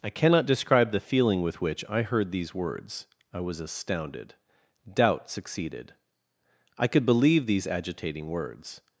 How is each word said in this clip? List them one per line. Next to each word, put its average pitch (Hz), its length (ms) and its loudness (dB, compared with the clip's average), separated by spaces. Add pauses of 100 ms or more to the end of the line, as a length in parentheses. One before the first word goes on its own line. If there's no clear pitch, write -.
I 110 60 -6
cannot 160 380 4
describe 123 440 4
the 101 80 0
feeling 113 440 2
with 85 180 -4
which 80 260 -4
I 110 140 -2
heard 107 300 -2
these 90 240 -6
words. 87 500 -8 (260)
I 92 80 -8
was 87 200 -6
astounded. 78 760 -8 (580)
Doubt 107 380 2
succeeded. 71 640 -10 (840)
I 123 100 -2
could 131 180 0
believe 131 400 4
these 98 220 0
agitating 85 600 -6
words. 76 540 -10 (180)